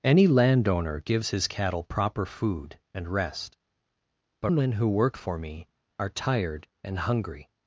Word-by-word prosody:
"Any 170 +9 +8
landowner 115 - +4
gives 115 +6 -1
his 95 -3 +1
cattle 90 -4 -3
proper 100 +2 -2
food 90 -6 -5 0.2
and 95 -2 -8
rest; 95 -2 -4 0.9
but - - +1
men 135 -7 +2
who 115 +1 +1
work 110 +5 +2
for 90 -3 -6
me 80 +1 -11 0.3
are 100 -1 -2
tired 100 - -2 0.2
and 95 -1 -6
hungry. 90 -10 -3
100 Hz, 150 wpm, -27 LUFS, 85-120 Hz, 0.9 s, Any